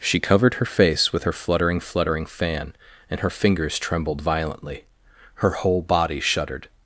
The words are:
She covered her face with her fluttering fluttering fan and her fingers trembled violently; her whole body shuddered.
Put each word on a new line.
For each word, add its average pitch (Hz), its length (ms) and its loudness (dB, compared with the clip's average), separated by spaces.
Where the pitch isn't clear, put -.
She - 160 0
covered 113 360 4
her - 100 0
face - 480 2
with - 120 -2
her - 60 0
fluttering 85 480 0
fluttering 80 460 -2
fan 76 480 -4
and 90 80 -4
her 95 100 0
fingers 85 480 0
trembled 78 420 -2
violently; 78 640 -4
her 98 160 2
whole 90 320 0
body 82 360 0
shuddered. 71 500 -4